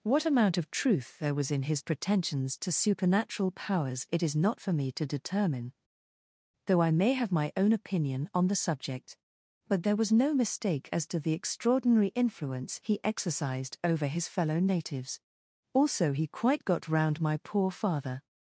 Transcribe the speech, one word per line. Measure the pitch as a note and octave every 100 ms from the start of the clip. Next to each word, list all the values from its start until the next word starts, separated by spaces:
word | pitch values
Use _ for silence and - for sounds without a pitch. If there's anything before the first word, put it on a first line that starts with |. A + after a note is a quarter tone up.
What | G#3+ C#4+
amount | E4 C4+ G#3 F3+
of | D#3
truth | - C4+ E3+ - -
there | D3+
was | C#3+ C#3
in | C#3+
his | C3+ D3+
pretensions | - D3+ - G3+ - C#3+ C3 -
to | -
supernatural | - G#3 G3+ F3+ G3 A3 - F#3+
powers | - - F#3 C3+ B2+ -
it | E3
is | D#3+
not | D3+ G3 B3
for | -
me | D#3 C3+
to | -
determine, | D3 C#3+ - G3 G3 C3 A#2+ _ _ _ _ _ _ _ _ _ -
though | F3+
I | E3
may | D#3+ G#3
have | C4 A3+
my | E3+ D3 -
own | G3+
opinion | A3 - F#3 C#3+ C3 D3
on | F3+ F3+
the |
subject. | G3+ - C#3+ - B2+ - - _ _ _ _ _
But | F#3+
there | G#3
was | G#3 G#3
no | A3 C#4
mistake | C#4+ A#3 - G#3 D3 -
as | F3 -
to | E3
the | D#3+
extraordinary | D#3+ - - A#3 B3+ B3 A3+ G3 A#3+
influence | A#3+ - C#3 C3 C#3 -
he | - G#3
exercised | - - F3+ - C#3 C3 C3 -
over | F3 D#3+ C#3+
his | E3
fellow | - - D#3 D#3+
natives. | F#3+ F#3 - C3+ C3 - _ _ _ _ _
Also | C4 C#4+ - D#3
he | C#3
quite | D#3 - A#3+ D4
got | - F3 -
round | D#3 D#3 D#3
my | D#3 D#3
poor | - G#3 F#3+
father. | F3+ G3+ D3+ C3+ B2+ _ _